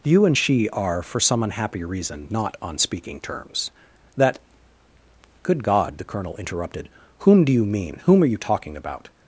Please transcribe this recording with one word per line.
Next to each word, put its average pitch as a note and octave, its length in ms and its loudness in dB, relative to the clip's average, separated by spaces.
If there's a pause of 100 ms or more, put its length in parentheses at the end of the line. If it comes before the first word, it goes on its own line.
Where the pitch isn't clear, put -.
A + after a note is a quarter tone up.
"You F3+ 220 6
and D#3 120 4
she A#2 340 2
are, F2 320 -2
for - 180 -6
some A#2 240 2
unhappy G#2 400 -4
reason, E2+ 460 -8
not A2 320 -4
on D#2+ 160 -8
speaking - 420 -6
terms. - 500 -10 (460)
That" C3 240 2 (1000)
"Good D#3+ 220 0
God!" G2 360 0
the - 60 -10
Colonel F#2 320 -8
interrupted, E2+ 520 -8 (300)
"whom G3 260 6
do C3+ 80 4
you A#2 120 4
mean? G2+ 400 -4
Whom F#3+ 180 6
are D#3+ 40 4
you A2+ 100 0
talking F2 400 -4
about?" C#2+ 320 -12 (180)